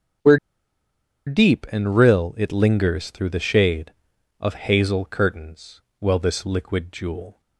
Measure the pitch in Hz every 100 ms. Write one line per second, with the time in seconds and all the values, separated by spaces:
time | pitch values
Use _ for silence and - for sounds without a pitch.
0 | _ _ 147 147 _ _ _ _ _ _
1 | _ _ - 143 220 123 - 107 101 101
2 | 123 95 85 - 104 101 107 107 95 87
3 | - - 92 85 - 107 95 80 80 _
4 | _ _ _ _ 101 - - 101 98 95
5 | 92 - 98 85 78 80 - - _ _
6 | 98 92 87 - - 95 - 95 87 -
7 | 90 78 92 _ _